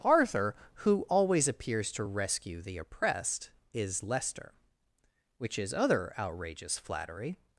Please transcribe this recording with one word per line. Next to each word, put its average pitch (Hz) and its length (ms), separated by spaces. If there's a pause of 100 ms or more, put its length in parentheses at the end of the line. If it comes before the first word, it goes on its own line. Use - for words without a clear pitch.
Arthur, 226 520 (200)
who 202 280
always 185 440
appears 113 460
to 110 100
rescue 98 580
the 90 180
oppressed, - 720 (240)
is 98 300
Leicester, - 500 (840)
which 120 200
is 101 160
other 156 440
outrageous 87 600
flattery. 90 600 (200)